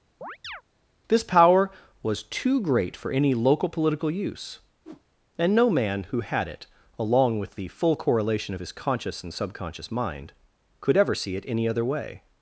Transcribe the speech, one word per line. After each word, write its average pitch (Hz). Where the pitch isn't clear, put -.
This 226
power 180
was 107
too 262
great 127
for -
any 135
local 135
political 156
use, 170
and 180
no 240
man 101
who 120
had 90
it -
along 117
with 98
the 95
full 165
correlation 110
of 90
his 87
conscious -
and 85
subconscious 95
mind 80
could 139
ever 147
see 92
it 98
any 113
other 113
way. 127